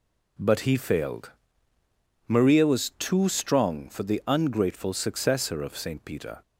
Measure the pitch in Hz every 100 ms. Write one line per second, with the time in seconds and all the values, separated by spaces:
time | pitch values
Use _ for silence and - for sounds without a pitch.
0 | _ _ _ - 101 107 131 131 - 90
1 | 71 58 - _ _ _ _ _ _ _
2 | _ _ - 117 131 151 156 123 - _
3 | - 185 190 - - 139 101 76 67 -
4 | 101 107 - 147 156 107 92 - 98 95
5 | 110 - - 131 - 78 71 - 87 76
6 | - 73 57 55 _